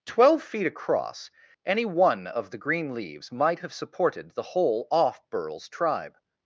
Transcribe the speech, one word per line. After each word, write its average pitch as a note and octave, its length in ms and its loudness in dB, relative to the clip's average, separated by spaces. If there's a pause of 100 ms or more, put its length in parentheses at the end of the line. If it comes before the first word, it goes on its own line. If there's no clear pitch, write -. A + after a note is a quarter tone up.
Twelve C#4 360 6
feet G#3 240 -6
across, - 640 -2 (360)
any G#3+ 200 0
one D#3+ 420 2
of G2+ 220 -4
the A#2+ 80 -12
green D3 360 -4
leaves E2 380 -10
might D3+ 280 0
have E3 140 -12
supported C3+ 580 -2
the - 100 -6
whole B2+ 500 0
off D3+ 380 2
Burl's D#2+ 400 -6
tribe. G#2+ 460 -4 (300)